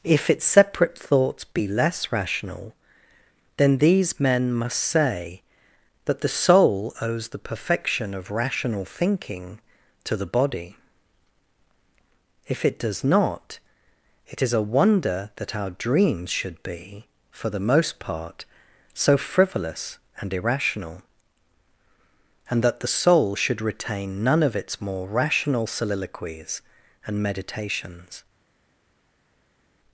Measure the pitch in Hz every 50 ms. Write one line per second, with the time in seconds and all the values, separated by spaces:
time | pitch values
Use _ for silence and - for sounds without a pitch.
0 | _ 165 165 147 - - 147 - - - - 202 196 - - - 175 165 - -
1 | - - 143 135 131 131 143 - - _ _ 117 107 98 101 110 135 170 175 -
2 | - - 123 107 92 - - - - 92 87 87 95 107 - _ _ _ _ _
3 | _ _ _ _ _ _ _ _ _ _ _ - 143 139 139 127 143 160 185 190
4 | 185 - - - 139 135 127 123 127 123 123 117 117 120 - - - - - 160
5 | 151 131 104 90 87 87 90 92 _ _ _ _ _ _ _ _ _ _ _ _
6 | _ - 139 - - 139 - - - - 170 196 185 127 101 98 104 120 - -
7 | 120 113 117 117 113 - - 113 _ - 117 - - - 170 - - - - -
8 | 117 101 98 95 90 95 104 113 123 131 - - - 127 110 101 92 - - -
9 | 170 196 208 185 - - 98 90 90 90 98 104 _ _ _ _ _ _ _ _
10 | _ - - 95 98 87 - 120 139 143 127 87 85 90 101 _ _ _ _ _
11 | _ _ _ _ _ _ _ _ _ _ _ _ _ _ _ _ _ _ _ _
12 | _ _ _ _ _ _ _ _ _ - 131 - - 147 - - - 110 98 -
13 | - 131 165 208 180 110 85 - _ _ - - _ _ _ _ _ _ _ _
14 | _ _ _ _ _ - - - 135 117 117 110 107 104 110 135 170 214 214 190
15 | 131 104 90 92 101 104 _ - 107 - - 104 101 95 87 - - 117 131 175
16 | 208 170 107 85 90 90 - - - 95 82 - _ 92 87 82 85 98 101 101
17 | - _ _ _ _ _ _ - - 110 98 98 98 113 131 160 160 - - _
18 | - - 87 80 82 82 - - - _ _ _ _ _ _ _ _ _ _ -
19 | - - 143 131 - - - - 190 185 - 104 85 82 80 - - - - _
20 | _ _ _ - - 95 95 92 92 117 127 139 - - - 110 90 82 82 92
21 | _ _ _ _ _ _ _ _ _ _ _ _ _ _ _ _ _ _ _ _
22 | _ _ _ _ _ _ _ _ _ - 127 120 113 120 - - - - - -
23 | - 175 180 160 117 98 101 - - - 120 104 110 110 - - - - 107 98
24 | 98 98 95 98 110 127 147 165 160 131 107 104 - - - - 104 101 95 92
25 | 92 95 104 120 139 151 - - - 147 135 120 113 107 - - 117 104 101 98
26 | 95 - - - 95 85 80 80 80 - - - _ _ _ _ _ _ _ _
27 | - - 104 101 104 101 95 98 92 - - 107 107 101 - - - 98 87 85
28 | 87 - - - _ _ _ _ _ _ _ _ _ _ _ _ _ _ _ _
29 | _ _ _ _ _ _ _ _ _ _ _ _ _ _ _ _ _ _